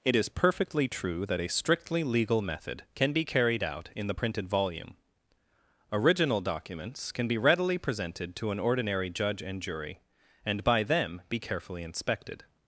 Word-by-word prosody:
It 130 -1 +4
is 110 - +3
perfectly 180 -5 +2
true 95 -6 -3
that 90 - -1
a 85 - -2
strictly 165 - +2
legal 115 -4 +2
method 100 - -6
can 135 +2 +3
be 160 +1 +3
carried 120 -7 +2
out 90 -3 -5
in 105 -1 -4
the 100 - -2
printed 105 0 -3
volume. 95 -4 -1 1.0
Original 145 - +4
documents 90 - -6
can 120 -1 -2
be 120 0 +1
readily 180 +10 +5
presented 90 - -5
to 110 -2 -2
an 100 - -3
ordinary 105 -6 +1
judge 105 +2 -1
and 95 0 -7
jury 80 -5 -6 0.5
and 105 0 -1
by 120 -3 +5
them 90 -4 +1
be 115 - -1
carefully 90 -5 -6
inspected. 85 -1 -4
105 Hz, 165 wpm, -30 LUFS, 95-125 Hz, 1.0 s, readily